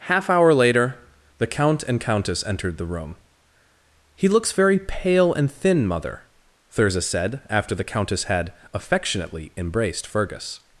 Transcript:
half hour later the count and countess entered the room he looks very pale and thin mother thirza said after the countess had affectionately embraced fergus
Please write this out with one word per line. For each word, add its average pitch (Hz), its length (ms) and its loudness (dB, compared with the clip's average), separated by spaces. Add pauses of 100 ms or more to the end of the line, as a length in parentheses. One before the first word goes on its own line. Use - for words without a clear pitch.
half 185 260 0
hour 175 200 6
later 123 460 4 (400)
the 117 80 0
count 151 380 0
and 120 180 -2
countess 101 420 -2
entered 87 360 -4
the 87 80 -6
room 85 300 -8 (1000)
he - 120 0
looks 220 240 2
very 196 280 4
pale 180 520 2
and 143 180 0
thin 165 360 0
mother 82 380 -4 (480)
thirza 92 320 2
said 92 480 -4
after 104 240 -2
the 92 80 -6
countess 98 400 -4
had 90 280 -2 (220)
affectionately 85 840 -6
embraced 90 520 -4
fergus - 540 -6 (200)